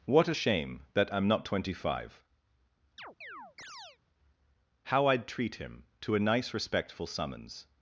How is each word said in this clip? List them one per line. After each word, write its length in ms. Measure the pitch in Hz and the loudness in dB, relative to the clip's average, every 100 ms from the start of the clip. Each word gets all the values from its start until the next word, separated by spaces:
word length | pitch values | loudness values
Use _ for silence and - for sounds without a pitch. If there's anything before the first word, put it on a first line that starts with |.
What 220 | - 143 175 | 6 6 6
a 60 | |
shame 520 | 151 127 92 67 62 - | 2 2 2 0 -8 -2
that 200 | - 101 | 2 2
I'm 140 | 98 98 | 4 2
not 160 | 104 | 2
twenty 300 | - 98 95 | 0 -2 -2
five! 500 | 87 82 64 57 - _ _ _ _ _ _ _ - - - - 1077 784 - 1077 1077 740 508 _ _ _ _ _ _ _ _ | -4 -2 -2 -6 -18 _ _ _ _ _ _ _ -18 -18 -18 -18 -16 -18 -18 -16 -16 -18 -20 _ _ _ _ _ _ _ _
How 220 | - 131 139 | -2 2 4
I'd 200 | 131 107 | 2 0
treat 300 | - 113 - | -4 -4 -4
him 280 | 64 60 - _ | -14 -14 -20 _
to 140 | - | 0
a 40 | 107 | 2
nice 360 | 107 120 127 | 4 2 0
respectful 500 | 110 - 95 - - | -6 0 -2 -2 -10
summons! 640 | 85 - 76 58 57 - - _ | -8 -6 -6 -6 -14 -18 -20 _